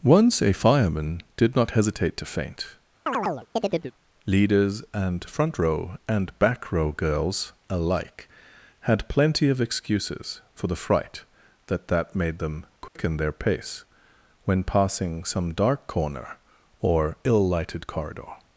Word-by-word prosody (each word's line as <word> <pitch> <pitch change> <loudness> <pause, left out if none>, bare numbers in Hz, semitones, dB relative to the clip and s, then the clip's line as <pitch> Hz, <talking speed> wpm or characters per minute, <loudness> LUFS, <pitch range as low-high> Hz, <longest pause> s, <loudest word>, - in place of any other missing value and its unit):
Once 205 - +8
a 100 - +5
fireman 85 - +3 0.2
did 115 0 +4
not 120 -2 +3
hesitate 105 -1 +1
to - - -6
faint, - - -6 1.6
leaders 100 +1 +3
and 95 -4 -3
front 155 +1 -2
row 80 +2 0
and 100 -5 -2
back 125 +1 +2
row 80 -5 0
girls 80 +5 -1 0.2
alike 90 -1 -2 0.5
had - - +1
plenty 150 0 +4
of 130 -3 +2
excuses 105 -3 -3
for - - -5
the - - -4
fright - - -1 0.4
that - - -3
that - - -1
made 85 -2 -2
them 80 -1 -6 0.2
quicken 80 -3 -4
their 75 -1 -1
pace - - -3 0.6
when 95 -2 +1
passing 95 -3 0
some 85 -2 -2
dark 130 - +1
corner 75 -6 -5 0.4
or 80 -2 +2
ill 110 -7 +4
lighted 85 -3 -3
corridor. - - -8
95 Hz, 130 wpm, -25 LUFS, 80-110 Hz, 1.6 s, Once